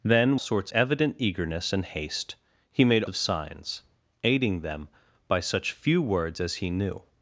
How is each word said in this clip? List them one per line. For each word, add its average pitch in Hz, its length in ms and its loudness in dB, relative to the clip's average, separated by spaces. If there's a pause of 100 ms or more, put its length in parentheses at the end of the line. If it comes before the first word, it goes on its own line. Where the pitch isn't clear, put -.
Then 117 340 4
sorts 107 360 -2
evident 139 480 2
eagerness 87 540 -2
and 95 120 0
haste - 540 -8 (340)
he 131 140 4
made 113 240 4
of 95 80 -8
signs, - 680 -6 (420)
aiding 117 360 2
them 76 280 -6 (380)
by 92 140 2
such - 320 -2
few 165 300 0
words 87 380 -2
as 87 160 -4
he 90 140 -4
knew. 92 320 -2 (200)